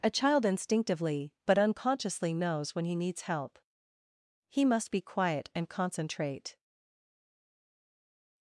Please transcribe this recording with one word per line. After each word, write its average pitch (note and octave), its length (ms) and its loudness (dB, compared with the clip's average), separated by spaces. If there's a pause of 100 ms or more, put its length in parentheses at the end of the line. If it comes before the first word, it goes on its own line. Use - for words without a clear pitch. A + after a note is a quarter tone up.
A A3 60 4
child C#4 360 2
instinctively E3+ 880 0 (100)
but G3 140 6
unconsciously G#3 720 0
knows E3 400 -2
when E3+ 120 -2
he F3 100 -2
needs F3 280 -4
help, D3 360 -6 (920)
he C#4 160 2
must A3+ 240 2
be G3 120 0
quiet E3+ 520 -2
and E3+ 160 -4
concentrate. D#3+ 880 -4 (1900)